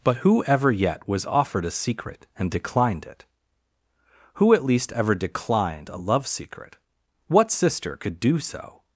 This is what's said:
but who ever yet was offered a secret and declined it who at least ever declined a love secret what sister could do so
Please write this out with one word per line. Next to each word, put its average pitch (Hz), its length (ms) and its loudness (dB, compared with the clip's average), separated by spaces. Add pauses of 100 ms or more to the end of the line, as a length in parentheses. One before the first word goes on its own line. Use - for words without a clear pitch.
but 123 140 2
who 208 280 4
ever 139 260 2
yet 95 360 0
was 98 180 -2
offered 110 400 0
a 85 60 -4
secret - 540 -8 (120)
and 92 120 -2
declined 92 560 -2
it - 200 -18 (1080)
who 220 180 6
at 151 120 2
least 123 280 2
ever 107 200 2
declined 92 760 -2
a - 80 -12
love 110 280 -2
secret - 520 -10 (500)
what 214 240 4
sister - 460 -2
could 87 220 -6
do 147 200 2
so - 420 -12 (140)